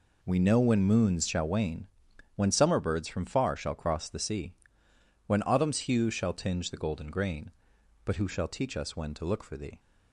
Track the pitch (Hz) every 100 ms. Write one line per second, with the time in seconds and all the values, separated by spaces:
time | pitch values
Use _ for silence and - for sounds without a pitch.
0 | _ _ - 90 92 117 123 107 95 113
1 | 107 87 - 85 80 101 95 82 - _
2 | _ - _ - 101 - 156 147 80 80
3 | 80 90 90 135 117 71 - 76 85 80
4 | - - - 107 90 _ _ _ _ _
5 | _ _ - 104 - 131 151 139 - 120
6 | 113 - 90 87 98 90 85 76 78 78
7 | 76 92 98 76 76 _ _ _ _ _
8 | - 90 98 - 82 - 131 - 71 -
9 | 76 73 80 107 - 71 71 - _ _
10 | _